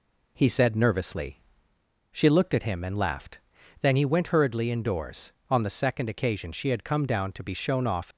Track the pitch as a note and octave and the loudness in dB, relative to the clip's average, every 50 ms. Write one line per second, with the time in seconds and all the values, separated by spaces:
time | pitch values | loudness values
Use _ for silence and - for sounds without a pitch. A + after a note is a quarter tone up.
0 | _ _ _ _ _ _ _ - C#3 B2 - - B2 A#2+ G#2+ G#2+ A#2 A#2+ F#2 F#2 | _ _ _ _ _ _ _ 2 2 2 4 4 2 2 4 4 2 2 2 2
1 | F2+ - - E2+ D2 C#2 C#2 _ _ _ _ _ _ _ _ _ _ _ _ _ | -2 -4 -4 -6 -8 -8 -10 _ _ _ _ _ _ _ _ _ _ _ _ _
2 | _ _ _ - - D3+ D3 F3 F#3 - - A#2+ - A#2 F#2+ E2+ F2+ F#2 G2 G#2 | _ _ _ 2 4 6 6 4 2 2 -2 -2 -2 -4 -4 -4 -6 -6 -2 -2
3 | G2 E2 C#2+ C2 - - - - _ _ _ _ - - - - - C#3 B2+ C3+ | -2 -2 -2 -6 -10 -18 -20 -20 _ _ _ _ -20 -20 -10 0 2 2 4 4
4 | D3 C3+ D3+ F3 E3+ - - D#3+ D3 B2+ A2 A2+ A#2 A#2+ A#2+ A#2 G#2+ A#2 F#2+ E2 | 2 2 2 0 0 2 2 2 2 2 0 -2 -2 -2 -2 -2 -2 -2 -2 -2
5 | D2 B1 - - - - _ _ _ _ C3 B2 A2 G2+ - - - C3 - - | -4 -6 -8 -8 -8 -10 _ _ _ _ 2 2 2 0 0 0 0 -2 -2 -2
6 | B2+ A2+ G#2 - - B2 G#2+ F#2+ - E2+ D#2 - - C#3 B2 G#2+ _ - D3+ D3+ | -6 -6 -4 -2 -2 -2 -2 -2 -6 -8 -8 -4 -2 -2 -2 -2 _ -4 -2 -2
7 | C#3+ B2 A#2+ G2+ F#2+ F#2+ - - F#2+ G2 F#2 - - - C3+ B2+ B2+ A#2 F#2+ F2 | 0 0 0 -2 -2 -4 -6 -8 -8 -6 -6 -4 -2 -2 0 0 0 0 0 -2
8 | E2+ - - | -4 -6 -16